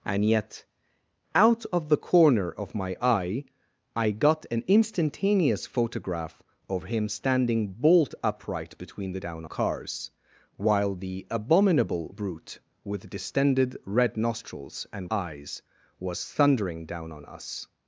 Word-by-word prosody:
And 100 +1 +1
yet 110 0 0 0.7
out 230 +2 +6
of 170 -4 -1
the 150 - +6
corner 135 - +5
of 105 -1 -9
my 95 -3 -3
eye 115 +1 +1 0.5
I 115 -2 +2
got 150 +9 +2
an 115 0 -1
instantaneous 195 -3 +3
photograph 95 -9 -3 0.3
of 95 -2 -3
him 110 -2 -1
standing 115 -1 +1
bolt 150 - +4
upright - - -4
between 95 -2 -8
the 95 - -5
down 85 -3 -8
cars, - - -3 0.5
while 100 -1 +2
the 95 +1 -7
abominable 115 - +2
brute, 95 -4 -8 0.3
with 100 -2 -6
distended 130 +7 +1
red 120 +5 +1
nostrils 115 -10 -4
and 95 -3 -8
eyes, 85 -9 -5 0.4
was 90 -1 -4
thundering 105 - +2
down 80 -1 -8
on 75 -2 -14
us. - - -9
110 Hz, 130 wpm, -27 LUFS, 95-135 Hz, 0.7 s, out